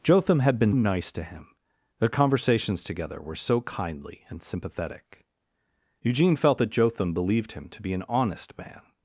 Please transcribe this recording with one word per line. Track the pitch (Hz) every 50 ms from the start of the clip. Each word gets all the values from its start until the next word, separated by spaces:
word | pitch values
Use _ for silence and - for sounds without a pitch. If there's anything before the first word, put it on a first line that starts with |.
| -
Jotham | - 175 196 180 - 180 147
had | 127 139 127
been | 113 120 107
nice | 127 131 113 101 95 90 85 -
to | - 87 80
him. | - - 78 - _ _ _ _ _ _ _ _ _ _ _
Their | 113
conversations | 113 - 143 143 139 135 127 - - 120 113 - - 98 - -
together | - 80 76 80 78 80 76
were | - 78 78
so | - - - 120 120
kindly | 120 - - - 95 82 80 71 69 - - _ _ _
and | 123 82
sympathetic. | - - - 90 - - - - 85 76 - - _ _ - _ _ _ _ _ _ _ _ _ _ _ _ _ _ _ _ _
Eugene | - 143 127 127 170 185 165
felt | - - 147 135
that | - 123 110
Jotham | - 120 113 117 - - 98 87 82
believed | 87 90 92 107 113 110 - -
him | - 73 82
to | - -
be | 98 92
an | 95 92 -
honest | - 117 127 127 101 85 - - - -
man. | - - - - - _ _ _ _